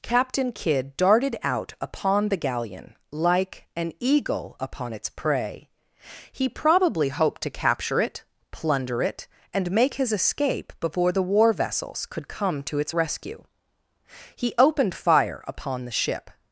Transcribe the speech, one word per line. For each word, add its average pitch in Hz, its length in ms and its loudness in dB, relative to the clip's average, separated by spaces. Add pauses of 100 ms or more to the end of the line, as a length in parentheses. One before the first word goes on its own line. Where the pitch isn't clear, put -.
Captain 254 500 0
Kidd 139 460 -2
darted 226 460 4
out 123 380 -2
upon 202 480 0
the 196 80 2
galleon 123 600 -4 (160)
like 175 540 0 (100)
an 170 240 -2
eagle 196 600 0
upon 123 320 -6
its - 180 -10
prey. 113 580 -2 (640)
He 262 160 -2
probably 294 640 2
hoped 151 320 0
to 143 80 -4
capture 135 500 0
it, - 240 -4 (280)
plunder 131 500 0
it, - 260 -4 (240)
and 185 180 0
make 226 240 2
his 240 180 -2
escape 208 680 -2
before 175 320 2
the 190 100 0
war 208 300 4
vessels - 540 -4
could - 220 -10
come 165 360 -2
to 147 140 -4
its 147 160 -4
rescue. - 520 -4 (920)
He - 220 -2
opened 262 380 4
fire 127 520 2
upon 127 380 -6
the 120 60 -8
ship. - 380 -4 (220)